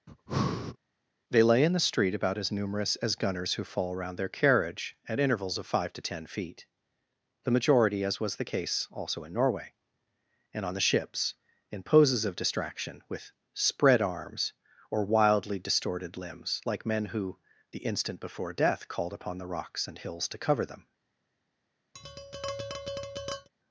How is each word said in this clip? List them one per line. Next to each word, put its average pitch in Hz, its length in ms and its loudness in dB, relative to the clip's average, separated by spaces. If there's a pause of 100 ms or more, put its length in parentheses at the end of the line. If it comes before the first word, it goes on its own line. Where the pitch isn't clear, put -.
(1300)
They 117 140 8
lay 117 220 8
in 175 80 2
the 180 80 0
street 98 340 2
about 98 240 0
as 101 140 -4
numerous 101 440 0
as 107 200 -2
gunners 90 380 -2
who 101 100 -4
fall 92 280 -2
around 90 220 -4
their 95 140 -4
carriage, 107 680 2 (120)
at 117 100 -2
intervals 107 400 0
of 92 80 -8
five 90 280 0
to - 60 -8
ten 82 260 -6
feet, - 400 -8 (760)
the 123 80 -2
majority 117 540 6
as 98 160 -2
was 107 160 -2
the 123 80 -4
case - 460 -4
also 85 320 -6
in 78 100 -12
Norway, 113 400 0 (800)
and 104 120 -4
on 92 100 -4
the 98 60 -2
ships - 540 0 (360)
in 95 120 -8
poses 135 420 6
of 92 100 -2
distraction, 82 760 -6
with - 220 -8 (240)
spread 127 480 4
arms, 87 500 -4 (380)
or 107 120 2
wildly 104 560 4
distorted 90 560 -2
limbs, 82 500 -8
like 110 200 -4
men 110 220 0
who, 95 320 -4 (320)
the - 80 -10
instant 101 420 -4
before 92 320 -6
death, - 340 0
called 90 260 -4
upon 92 260 -8
the 92 80 -10
rocks 85 400 -6
and - 120 -14
hills 85 300 -8
to - 80 -10
cover 127 280 0
them. - 220 -14 (2750)